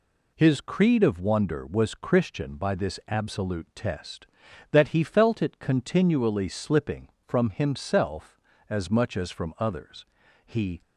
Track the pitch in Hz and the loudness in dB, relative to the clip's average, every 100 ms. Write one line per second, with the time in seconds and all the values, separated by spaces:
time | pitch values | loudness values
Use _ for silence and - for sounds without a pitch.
0 | _ _ _ _ 160 147 - - 214 240 | _ _ _ _ 4 4 -4 2 4 4
1 | 180 87 95 107 95 73 67 104 110 - | 2 2 0 2 0 -4 -4 0 0 -4
2 | - 185 - - 71 73 98 95 98 - | 2 2 2 -8 -10 -6 -4 -2 -4 -6
3 | - 110 107 - 92 87 - - 98 80 | -6 -4 -4 -4 -4 -4 -8 -8 -8 -8
4 | - - - _ - - - 147 151 165 | -12 -20 -20 _ -20 -20 2 4 4 0
5 | 156 - 226 220 156 _ - 131 - 180 | 2 2 2 2 -4 _ -2 -2 0 2
6 | 185 147 117 104 95 - - 147 - 69 | 4 2 0 0 -4 -8 0 0 0 -10
7 | 65 _ _ 127 120 95 147 135 - 202 | -12 _ _ 0 0 0 -4 -4 0 0
8 | 92 78 - _ _ _ _ 107 90 113 | 0 -6 -14 _ _ _ _ -6 0 0
9 | 120 101 90 - 85 - 110 80 - - | 0 -4 -6 -6 -8 -4 -6 -6 -14 -20
10 | - _ _ _ _ 113 98 87 _ | -20 _ _ _ _ -4 -4 -6 _